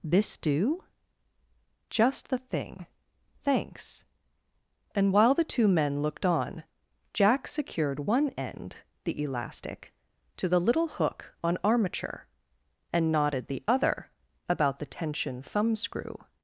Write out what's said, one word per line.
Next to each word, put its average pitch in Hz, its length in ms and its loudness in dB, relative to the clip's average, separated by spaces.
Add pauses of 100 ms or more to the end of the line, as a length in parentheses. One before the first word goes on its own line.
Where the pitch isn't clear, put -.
"This 175 340 2
do?" 208 460 0 (1040)
"Just - 400 0
the 254 80 0
thing. - 500 -6 (560)
Thanks." - 600 -4 (920)
And 196 180 2
while 220 200 6
the 330 100 2
two 233 240 2
men 147 340 2
looked 151 240 -2
on, 151 380 0 (500)
Jack 233 340 2
secured 143 600 -2
one 262 240 0
end - 480 -8 (260)
the - 180 -4
elastic - 720 -8 (420)
to 180 120 -4
the 175 120 4
little 254 280 2
hook - 560 -4
on 170 200 0
armature, - 640 0 (680)
and 165 180 4
knotted 147 360 0
the 139 200 -4
other 240 420 0 (380)
about 151 320 0
the 147 60 -6
tension 143 560 -6
thumb 220 340 0
screw. - 400 -6 (280)